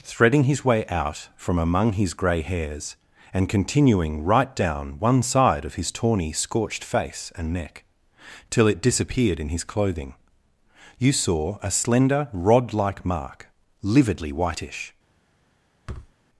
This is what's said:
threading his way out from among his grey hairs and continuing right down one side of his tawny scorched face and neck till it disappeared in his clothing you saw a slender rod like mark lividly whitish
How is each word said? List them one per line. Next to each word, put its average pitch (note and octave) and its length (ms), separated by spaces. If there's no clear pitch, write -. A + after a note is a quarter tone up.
threading B2+ 420
his C3+ 200
way A#2 220
out D2+ 480
from F2 240
among F2+ 340
his F#2 200
grey F2 280
hairs D2+ 540
and F#2 140
continuing F#2+ 760
right A2+ 320
down D2 440
one A#2 240
side G#2 400
of D2 120
his - 160
tawny F#2+ 420
scorched - 500
face - 520
and E2 180
neck E2+ 300
till A2+ 180
it F#2 140
disappeared A2 580
in D2+ 100
his E2 140
clothing E2 520
you B2+ 140
saw F2+ 520
a F#2+ 80
slender C3 600
rod G#2 420
like G2+ 320
mark D#2+ 420
lividly F#2+ 500
whitish - 600